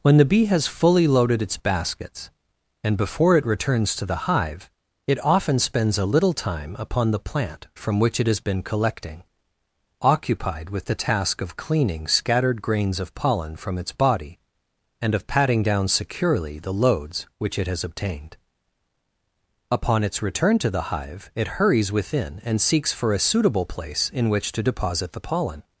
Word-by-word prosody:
When 145 +1 +8
the 145 - +9
bee 215 +11 +5
has 180 -9 +2
fully 170 0 +4
loaded 120 -4 +3
its 95 - -4
baskets - - -4 0.5
and 105 -1 0
before 160 - +4
it 145 - +1
returns 110 -1 0
to - - -5
the - - -4
hive 80 +5 -1 0.4
it 140 -2 0
often 155 -4 +3
spends 110 -4 +1
a 95 - 0
little 165 - +3
time 80 - -6
upon 110 +1 -1
the 105 - -3
plant - - -5
from 105 -2 -2
which 115 +1 +2
it 125 - +2
has 110 -3 +2
been 95 -3 -3
collecting, 105 -6 -3 0.8
occupied 80 +4 0
with 100 -2 -6
the - - -2
task - - 0
of 90 -3 -7
cleaning 110 - -1
scattered 125 +4 +2
grains 105 -3 -1
of 90 -4 -7
pollen 80 -1 -2
from 90 +3 -6
its 90 - -6
body 120 - 0 0.6
and 110 -2 -1
of 105 -1 -2
patting 135 -5 +3
down 100 -2 +1
securely 95 - 0
the 95 +5 -7
loads 95 -8 0
which - - -4
it 95 - -2
has 90 -1 -3
obtained. 85 -3 -8 1.3
Upon 110 -2 +1
its 105 +1 -2
return 165 - +2
to - - 0
the - - -4
hive - - -8
it - - -4
hurries 105 -4 +3
within 95 -4 -3
and 110 -2 -1
seeks 150 - +3
for 110 -3 -1
a 100 - 0
suitable 125 - +3
place 90 - -3
in 120 -3 0
which 105 -1 0
to 110 - -3
deposit 90 -8 -2
the - - -10
pollen. - - -4
110 Hz, 175 wpm, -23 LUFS, 95-130 Hz, 1.3 s, the